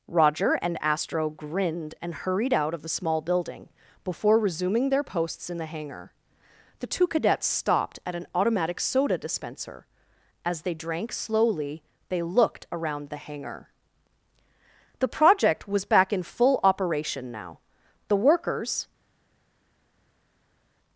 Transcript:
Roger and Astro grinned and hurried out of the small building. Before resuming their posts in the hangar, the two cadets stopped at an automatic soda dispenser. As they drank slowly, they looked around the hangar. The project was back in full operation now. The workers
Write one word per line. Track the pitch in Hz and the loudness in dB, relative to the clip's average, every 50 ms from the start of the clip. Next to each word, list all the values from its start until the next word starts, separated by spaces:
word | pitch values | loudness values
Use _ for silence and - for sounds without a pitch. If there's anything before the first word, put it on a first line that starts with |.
| _ | _
Roger | - 165 170 156 151 151 - 185 247 311 - | 0 4 4 4 4 4 2 0 0 0 0
and | - 175 175 - | 0 -4 -4 -2
Astro | - 156 151 156 - - - 160 156 156 | -2 -2 -2 -2 -4 -4 -2 -2 -2 -2
grinned | 156 160 151 147 156 190 196 170 160 175 156 156 - _ | -4 -8 -10 -6 -2 -2 0 0 -2 -4 -6 -8 -10 _
and | - 175 165 | -10 -8 -8
hurried | - - 185 185 190 233 269 240 | -6 -4 -2 0 0 2 2 2
out | 165 147 156 165 | 2 2 0 -2
of | 151 | -6
the | 160 160 | -6 -6
small | - - 185 165 160 160 | -6 -4 -2 -2 -2 -2
building. | 156 175 180 180 170 - 123 120 - - _ _ _ - _ _ _ | 0 0 0 0 0 -2 -8 -12 -14 -20 _ _ _ -20 _ _ _
Before | 185 175 - - 208 220 226 | -8 -6 0 2 4 4 4
resuming | 220 190 160 156 180 180 202 233 262 277 | 4 0 -2 -2 -2 0 2 2 2 2
their | 269 - - | 0 0 -2
posts | - - 175 165 165 - - - | -2 -2 -2 -2 -2 -4 -12 -8
in | - 175 170 | -8 -6 -6
the | 160 | -6
hangar, | 151 160 156 151 147 120 90 87 - _ _ _ _ _ _ _ _ _ _ _ _ _ _ | -6 -6 -8 -8 -8 -10 -12 -14 -16 _ _ _ _ _ _ _ _ _ _ _ _ _ _
the | - | -8
two | - - - 370 | -8 2 2 2
cadets | 339 - 302 214 202 156 - - | 2 2 0 2 2 2 2 0
stopped | - - - - - 180 143 92 - - - _ | -4 -4 -2 0 2 2 2 0 -2 -8 -10 _
at | 185 170 | -8 -8
an | 175 170 - - | -8 -10 -4 -2
automatic | 175 196 233 226 190 160 170 175 - | 0 2 2 2 0 -2 -2 -4 -4
soda | - - - 262 285 269 190 | -4 -2 0 0 0 0 -2
dispenser. | - - 160 - - - 123 135 - - - 69 64 - _ _ _ _ _ _ _ _ _ _ _ _ | -2 -2 -6 -6 -6 -8 -10 -10 -10 -12 -12 -12 -16 -18 _ _ _ _ _ _ _ _ _ _ _ _
As | 175 180 160 - | -4 -4 -2 -4
they | 185 170 | -4 -4
drank | 160 160 165 160 165 208 240 | -4 -4 -4 -4 -4 -4 -6
slowly, | - - - - 220 220 226 233 196 156 147 143 151 165 _ _ _ _ _ _ | -6 -10 -4 0 2 4 4 4 2 0 -4 -4 -6 -10 _ _ _ _ _ _
they | 185 175 170 | -2 -2 -2
looked | 170 180 240 226 - - - - _ | 2 4 4 4 4 2 -12 -10 _
around | - 165 165 156 147 147 147 143 | -6 -4 -4 -4 -4 -4 -6 -8
the | 151 | -10
hangar. | 147 - - 147 143 139 127 101 65 - _ _ _ _ _ _ _ _ _ _ _ _ _ _ _ _ _ _ _ _ _ _ _ _ _ _ _ | -12 -10 -10 -10 -8 -8 -8 -10 -12 -14 _ _ _ _ _ _ _ _ _ _ _ _ _ _ _ _ _ _ _ _ _ _ _ _ _ _ _
The | 262 | -2
project | 233 - - 302 330 415 392 233 196 - - - | -2 2 6 6 6 8 8 4 2 2 2 -4
was | - 196 202 - | -2 -2 -2 0
back | _ 233 190 190 - | _ 6 6 6 6
in | 208 185 175 | 0 -4 -4
full | - - - 240 269 277 - - | -6 0 4 4 4 4 6 4
operation | 190 185 - 190 175 160 147 151 - - 139 123 123 | 4 4 4 0 0 0 -2 -2 -4 -6 -6 -8 -8
now. | 120 110 95 87 82 _ _ _ _ _ _ _ _ _ _ | -8 -10 -10 -12 -14 _ _ _ _ _ _ _ _ _ _
The | _ 208 | _ 0
workers | 196 208 269 339 339 - 180 143 147 220 - - - - _ _ _ _ _ _ _ _ _ _ _ _ _ _ _ _ _ _ _ _ _ _ _ _ _ _ _ _ _ _ _ _ _ _ _ _ _ _ _ _ _ _ | 4 4 4 4 4 0 -4 -4 -4 -4 -6 -6 -6 -8 _ _ _ _ _ _ _ _ _ _ _ _ _ _ _ _ _ _ _ _ _ _ _ _ _ _ _ _ _ _ _ _ _ _ _ _ _ _ _ _ _ _